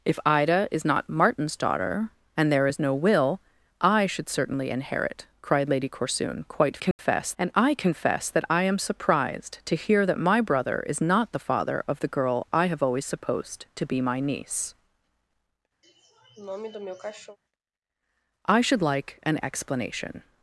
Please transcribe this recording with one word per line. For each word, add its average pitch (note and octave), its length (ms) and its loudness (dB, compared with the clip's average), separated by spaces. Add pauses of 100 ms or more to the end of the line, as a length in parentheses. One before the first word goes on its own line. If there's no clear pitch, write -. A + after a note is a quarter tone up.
"If - 220 0
Ida D3+ 460 4
is D#3+ 120 -2
not - 260 0
Martin's D#3 480 0
daughter, G2+ 540 -2 (240)
and D#3 160 2
there C#3 160 4
is C3+ 140 0
no C#3 140 0
will, D#3 460 2 (420)
I G3+ 240 6
should - 240 -6
certainly C3+ 400 -2
inherit," - 580 -4 (140)
cried C#3+ 260 2
Lady C3+ 220 0
Corsoon - 580 -4
quite - 300 0
confess. - 600 0
"And F3+ 160 -2
I B3+ 200 4
confess - 560 0
that D#3+ 200 0
I F3 140 2
am G3 140 2
surprised - 880 -2
to E3+ 100 0
hear G3+ 300 2
that F3+ 140 0
my F#3+ 200 4
brother C3 460 0
is D3 160 -4
not F#3+ 300 2
the D3 120 -6
father C3 420 -2
of C#3 140 -4
the D3+ 80 -2
girl B2+ 460 -2
I E3+ 140 4
have D#3+ 140 -2
always C3 240 0
supposed - 600 -6 (100)
to - 100 -4
be B2+ 140 -2
my B2+ 200 0
niece. - 540 -6 (3750)
I A3 140 6
should A#3 220 2
like C#3 420 -2
an D#3 180 0
explanation." - 800 -6 (200)